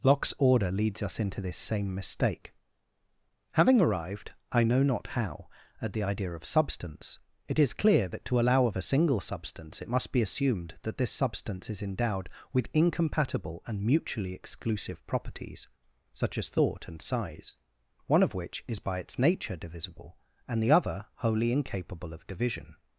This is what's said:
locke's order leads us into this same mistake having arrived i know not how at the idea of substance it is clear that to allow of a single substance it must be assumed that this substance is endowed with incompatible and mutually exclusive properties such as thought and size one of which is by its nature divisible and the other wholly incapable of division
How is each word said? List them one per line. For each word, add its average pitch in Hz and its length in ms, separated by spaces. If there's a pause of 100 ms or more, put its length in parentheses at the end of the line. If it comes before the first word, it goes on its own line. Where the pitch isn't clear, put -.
locke's 135 360
order 123 320
leads 104 320
us - 160
into 101 220
this 92 160
same 101 360
mistake - 600 (960)
having 220 300
arrived 98 520 (180)
i 120 120
know 120 180
not 139 260
how - 400 (320)
at - 140
the 110 80
idea 98 300
of 82 120
substance - 760 (280)
it 135 120
is 143 160
clear 151 320
that 87 180
to 123 140
allow 123 260
of 107 100
a 95 60
single 139 380
substance - 640
it 92 80
must 123 220
be 123 120
assumed 101 580
that - 160
this 127 140
substance - 580
is 104 140
endowed 98 460 (220)
with 127 220
incompatible 151 920
and 104 180
mutually 110 480
exclusive - 720
properties - 600 (460)
such - 260
as 101 100
thought 101 380
and 82 120
size - 580 (500)
one 170 160
of 156 100
which - 340
is 113 120
by 92 200
its - 180
nature 123 400
divisible - 580 (320)
and 113 160
the 120 80
other 98 440
wholly 113 360
incapable 92 640
of - 120
division 92 500 (220)